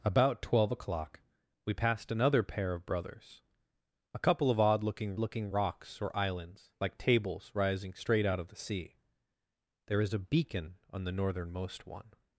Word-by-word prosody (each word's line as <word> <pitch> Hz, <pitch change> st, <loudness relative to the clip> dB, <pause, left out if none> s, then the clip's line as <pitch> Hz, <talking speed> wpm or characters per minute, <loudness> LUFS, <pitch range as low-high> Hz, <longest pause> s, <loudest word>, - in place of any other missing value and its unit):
About 125 Hz, +6 st, +4 dB
twelve 110 Hz, -1 st, +4 dB
o'clock 85 Hz, -9 st, -5 dB, 0.4 s
we 105 Hz, -, -2 dB
passed 115 Hz, -1 st, 0 dB
another 130 Hz, +3 st, +5 dB
pair 95 Hz, -3 st, -3 dB
of 85 Hz, 0 st, -8 dB
'Brothers,' 90 Hz, -1 st, -6 dB, 0.7 s
a -, -, -5 dB
couple 140 Hz, -, +4 dB
of 120 Hz, -3 st, +3 dB
odd 110 Hz, 0 st, +6 dB
looking 105 Hz, -2 st, -3 dB
looking 110 Hz, -2 st, -2 dB
rocks 100 Hz, -2 st, -2 dB
or -, -, -4 dB
islands, 95 Hz, -1 st, -3 dB
like -, -, -2 dB
tables, 110 Hz, -9 st, +2 dB
rising 95 Hz, -1 st, 0 dB
straight 105 Hz, -1 st, +2 dB
out 95 Hz, -2 st, +1 dB
of 85 Hz, -, -9 dB
the -, -, -21 dB
sea; 95 Hz, -7 st, -6 dB, 0.9 s
there 105 Hz, 0 st, +2 dB
is 105 Hz, -1 st, +1 dB
a 110 Hz, -, +1 dB
beacon 95 Hz, -, -1 dB
on 95 Hz, -1 st, -6 dB
the 90 Hz, -, -3 dB
northernmost 90 Hz, -1 st, -4 dB
one. -, -, -13 dB
100 Hz, 165 wpm, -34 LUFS, 95-110 Hz, 0.9 s, odd